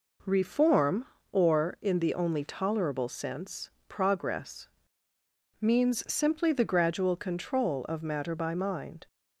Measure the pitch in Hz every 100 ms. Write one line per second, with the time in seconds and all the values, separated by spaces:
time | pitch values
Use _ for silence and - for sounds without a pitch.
0 | _ _ - 190 185 - 320 220 143 196
1 | 262 _ _ 190 170 156 160 - 208 180
2 | 160 - 170 156 143 - 196 220 165 131
3 | 120 - 131 131 190 - - _ _ -
4 | 190 190 135 85 - - - _ _ _
5 | _ _ _ _ _ _ 214 240 247 233
6 | - - 302 311 320 269 214 180 170 170
7 | 185 180 196 175 - 262 214 139 - 160
8 | 160 151 143 165 165 170 196 170 139 160
9 | - _ _ _